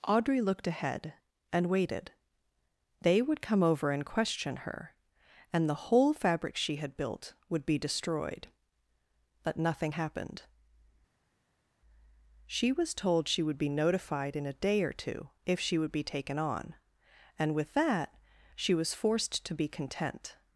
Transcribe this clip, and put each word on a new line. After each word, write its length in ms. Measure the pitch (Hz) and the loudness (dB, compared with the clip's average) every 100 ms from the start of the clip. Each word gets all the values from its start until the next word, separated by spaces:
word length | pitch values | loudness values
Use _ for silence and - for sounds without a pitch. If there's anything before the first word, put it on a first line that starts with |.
Audrey 380 | - 220 240 269 | 4 2 4 2
looked 240 | 196 190 | 2 0
ahead, 480 | - 165 143 - 156 - _ _ _ | -4 -2 -4 -4 -10 -16 _ _ _
and 160 | 175 175 | 0 2
waited. 420 | 190 180 92 - _ _ _ _ _ _ _ _ _ | 2 0 -4 -10 _ _ _ _ _ _ _ _ _
They 200 | 175 190 | 4 4
would 180 | 262 302 | 4 -2
come 220 | - 202 | 2 4
over 300 | 170 156 147 | 6 4 2
and 140 | 143 | 0
question 520 | - - 220 - 240 - | 0 0 0 -2 -6 -6
her, 380 | - - 160 _ _ _ _ - - | -8 -10 -12 _ _ _ _ -20 -2
and 160 | 165 156 | 2 2
the 200 | 147 - | 0 4
whole 240 | 240 285 | 6 6
fabric 440 | 302 190 170 - - | 4 2 2 -2 -4
she 200 | - 147 | -4 -4
had 200 | 147 - | -6 -4
built 360 | 135 - - - _ | -6 -6 -12 -18 _
would 180 | 165 143 | -4 0
be 100 | 151 | 0
destroyed. 720 | 143 - - 156 78 - - _ _ _ _ _ _ _ _ _ | 0 -4 -2 -2 -4 -8 -14 _ _ _ _ _ _ _ _ _
But 140 | 165 - | -6 -2
nothing 360 | 165 160 156 | -2 0 -4
happened. 520 | 151 156 - - - - _ _ _ _ _ _ _ _ _ _ _ _ _ _ - - - - - | -2 -6 -6 -10 -12 -18 _ _ _ _ _ _ _ _ _ _ _ _ _ _ -20 -20 -20 -20 -20
She 260 | - - 240 | -8 0 2
was 220 | 262 330 | 2 -2
told 340 | - 190 170 151 | 0 2 2 2
she 160 | - | 0
would 160 | 156 143 | 0 0
be 100 | 147 | 0
notified 680 | 143 160 185 - 143 139 | 2 2 2 -2 -4 -4
in 100 | 147 | -4
a 80 | 143 | -6
day 300 | 135 202 208 | -2 0 2
or 100 | 175 | 0
two 360 | - - - - _ | -4 -6 -8 -10 _
if 160 | - 180 | -4 -2
she 160 | - 165 | 0 0
would 160 | 156 | 0
be 100 | 156 | -2
taken 340 | 143 143 - 143 | -4 -6 -4 -2
on, 380 | 156 107 - - _ _ _ - - - | -2 -2 -6 -16 _ _ _ -20 -20 -2
and 160 | 156 | 0
with 180 | 151 147 | 2 0
that 400 | 277 320 196 - - _ - - - | 2 2 2 -2 -10 _ -20 -20 -4
she 180 | - | 0
was 200 | 170 165 | 2 0
forced 500 | - 214 226 - - | 0 0 0 -2 -6
to 100 | - | -6
be 140 | 151 147 | -4 -4
content. 680 | - 139 - 151 - - - _ | -4 -6 -4 -6 -6 -16 -20 _